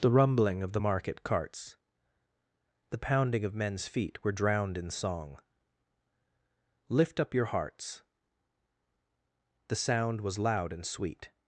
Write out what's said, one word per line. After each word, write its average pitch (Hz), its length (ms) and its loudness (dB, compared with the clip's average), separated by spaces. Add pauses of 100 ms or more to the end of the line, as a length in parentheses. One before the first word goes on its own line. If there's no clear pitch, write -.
The 127 80 6
rumbling 117 540 4
of 95 100 -6
the 104 80 0
market 101 460 -2
carts, - 500 -4 (1160)
The 123 80 -6
pounding 127 440 2
of 101 100 -2
men's 104 360 -4
feet - 340 -4
Were 104 80 0
drowned 101 460 2
in 87 140 -6
song; 80 500 -6 (1500)
"Lift 143 320 2
up 151 160 -2
your 120 120 2
hearts!" - 560 -6 (1600)
The 117 80 -2
sound 113 460 0
was 98 180 -2
loud 101 320 0
and 85 160 -10
sweet. - 440 -6 (160)